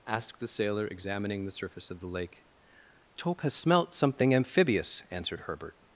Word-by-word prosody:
asked 110 -1 -4
the 120 - -6
sailor 105 -1 -1
examining 100 +1 -5
the 100 - -7
surface 95 - -6
of 90 - -11
the 90 - -11
lake. 90 -1 -8 0.7
"Top 175 +1 -3
has 145 -3 +1
smelt 175 +1 +5
something 135 -5 +4
amphibious," 130 +8 +3
answered - - -5
Herbert. - - -10
110 Hz, 160 wpm, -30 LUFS, 100-145 Hz, 0.7 s, smelt